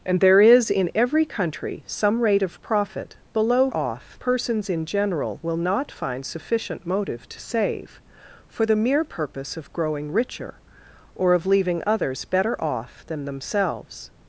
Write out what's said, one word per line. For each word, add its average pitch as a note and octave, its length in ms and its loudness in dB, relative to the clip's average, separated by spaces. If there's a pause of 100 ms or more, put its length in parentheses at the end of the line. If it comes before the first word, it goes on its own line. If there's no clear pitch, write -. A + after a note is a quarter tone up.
And F3+ 140 0
there F#3+ 220 8
is A#3 300 8
in F#3+ 220 2
every C#4 320 2
country E3 600 -4
some A3 360 0
rate G3+ 200 4
of F#3 200 -6
profit G3+ 540 -4 (180)
below B3 380 2
off C3 460 -4
persons A#3+ 500 -2
in E3 180 -2
general E3 560 -2
will E3 140 -2
not F#3 360 -2
find C3+ 340 -6
sufficient - 600 -6
motive F3+ 420 -4
to - 120 -16
save - 600 -4 (460)
for - 180 -2
the G#3+ 100 2
mere C4 280 2
purpose - 520 -6
of - 160 -10
growing D3+ 380 -2
richer, F#3+ 460 -4 (580)
or F3+ 200 4
of F3 120 2
leaving F3+ 400 2
others E3+ 400 -2
better G3 340 0
off C3+ 460 -4
than D3+ 180 -6
themselves. C#3 840 -4 (180)